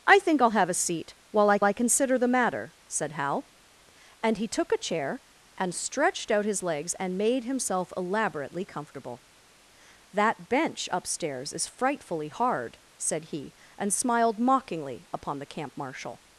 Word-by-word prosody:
"I 390 - +12
think 335 -7 +2
I'll 235 -1 +7
have 190 -5 +4
a 180 - 0
seat 170 -1 0 0.2
while 210 0 +5
I 205 0 +6
I 200 0 +5
consider 255 +4 +4
the 250 -1 +2
matter," 250 -1 +1
said - - -2
Hal; - - -3 0.7
and 225 0 +2
he 230 - -3
took 330 - -2
a 450 - +4
chair, 445 +2 -4 0.4
and 185 -3 -3
stretched 345 +1 0
out 210 -1 +3
his 205 -3 -1
legs, 165 -1 -2
and 185 -1 -3
made 230 +5 +1
himself 225 -8 -2
elaborately 180 -4 -2
comfortable. 140 - -12 0.9
"That 210 -3 +2
bench 270 - 0
upstairs 150 -6 -3
is 165 - -1
frightfully 190 - -3
hard," 240 +10 -2 0.2
said - - -1
he, - - -10 0.2
and 200 +1 -1
smiled 230 0 +3
mockingly 240 - 0
upon 145 -1 -6
the 140 - -10
camp 145 -3 -11
marshal. 135 -2 -10
205 Hz, 160 wpm, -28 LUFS, 170-245 Hz, 0.9 s, I